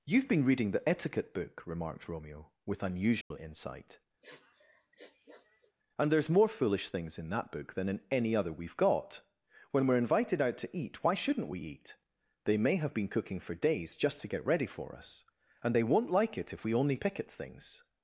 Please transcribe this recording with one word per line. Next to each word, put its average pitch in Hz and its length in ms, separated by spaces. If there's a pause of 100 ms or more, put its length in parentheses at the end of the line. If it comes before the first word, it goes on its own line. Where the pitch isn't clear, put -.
"You've 262 240
been 151 180
reading 123 260
the - 180
etiquette - 420
book," - 360
remarked 82 420
Romeo, 78 440 (120)
with 98 160
unusual 98 540
insight, - 680 (2000)
"and 147 140
there's 156 160
more 202 220
foolish 101 400
things 82 280
in 82 120
that 110 240
book 73 180
than 95 160
in 98 140 (100)
any 113 240
other 87 160
we've 85 240
got. - 460 (500)
When 135 160
we're 127 100
invited 160 440
out 123 160
to - 160
eat, - 320
why 175 80
shouldn't 240 340
we 90 140
eat? - 340 (480)
They 107 140
may 131 180
have 151 180
been 104 140
cooking 98 320
for 87 160
days 107 400
just - 240
to - 80
get 82 180
ready 147 200
for - 280
us - 300 (420)
and 117 100
they 113 100
won't 185 260
like 202 300
it - 120
if - 120
we 113 100
only 135 220
pick - 260
at - 100
things." - 540 (200)